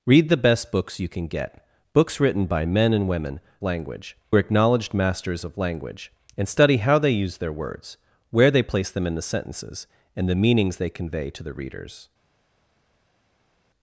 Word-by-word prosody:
Read 155 +6 +7
the 170 - +5
best 120 -2 +3
books 95 -1 -3
you 90 - -4
can 85 0 -8
get, - - -8 0.3
books 155 +2 +3
written 115 -9 +2
by 80 -2 -1
men 110 +7 +3
and 105 -3 +1
women 75 -6 -4 0.2
language 85 -7 -7 0.2
are 105 - +8
acknowledged 110 +1 +2
masters 95 -2 -2
of 85 - -13
language, 85 -7 -7 0.2
and 100 0 -3
study 145 -3 +6
how 140 +7 +4
they 150 -3 +2
use 95 -5 -2
their 85 -4 -5
words, 75 +1 -10 0.3
where 125 +4 +6
they 135 -4 +3
place 95 -2 -2
them 95 -3 -4
in 85 - -3
the 80 - -5
sentences, - - -6 0.3
and 90 - -2
the 90 - +1
meanings 100 -2 +2
they 90 -2 -3
convey 80 -5 -7
to - - -14
the - - -9
readers. 65 -2 -13
95 Hz, 180 wpm, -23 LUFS, 85-115 Hz, 0.3 s, are